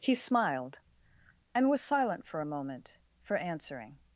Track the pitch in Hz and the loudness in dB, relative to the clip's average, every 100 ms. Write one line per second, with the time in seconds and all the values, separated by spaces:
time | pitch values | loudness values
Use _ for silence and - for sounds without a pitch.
0 | - 247 - 247 196 131 127 - _ _ | 2 2 4 2 2 0 -4 -14 _ _
1 | _ - - _ _ 247 269 277 - 285 | _ -20 -20 _ _ 2 4 4 2 2
2 | 247 175 - 160 151 147 135 127 - - | 0 -2 -6 -6 -4 -4 -6 -10 -16 -20
3 | _ _ - 202 175 160 - 135 110 143 | _ _ -4 -4 -2 -6 -8 -12 -14 -20
4 | _ | _